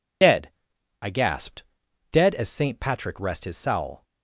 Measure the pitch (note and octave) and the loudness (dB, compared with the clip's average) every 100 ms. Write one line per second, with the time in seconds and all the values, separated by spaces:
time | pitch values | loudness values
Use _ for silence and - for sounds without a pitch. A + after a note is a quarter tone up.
0 | _ _ F#3 F2+ - _ _ _ _ _ | _ _ 4 4 -4 _ _ _ _ _
1 | G2+ F#2+ A2+ C#2 - - _ _ _ _ | -6 0 0 -2 -8 -12 _ _ _ _
2 | _ D#3 F#3 - A2 - C#3 A2+ C#3 B2+ | _ 4 4 2 -2 0 -2 -2 -6 -4
3 | - - F#2+ F2 - E2 C#3 G2+ C#2+ - | -6 -6 -6 -4 -6 -4 -2 -2 -4 -12
4 | _ _ | _ _